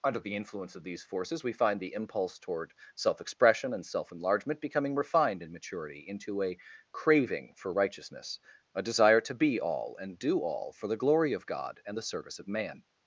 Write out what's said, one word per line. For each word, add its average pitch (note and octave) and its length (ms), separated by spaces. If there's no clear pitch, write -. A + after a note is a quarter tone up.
Under B2+ 160
the G#2 160
influence G2+ 400
of F2 80
these F2 200
forces F#2+ 400
we A#2+ 100
find G#2 260
the F#2 140
impulse G#2 460
toward E2 340
self - 260
expression A2 520
and F#2 120
self - 260
enlargement G2+ 480
becoming C#3+ 360
refined C3+ 480
in E2 80
maturity D#2 560
into G2+ 340
a F#2 160
craving G#2+ 640
for - 160
righteousness, F2 720
a G2 80
desire A2+ 360
to B2 160
be B2 240
all C2 380
and F#2+ 200
do D#3+ 220
all C#2 320
for - 160
the G#2+ 100
glory D3 360
of - 140
God C#2 380
and G#2 140
the A2 60
service C#2+ 340
of - 100
man. G2 360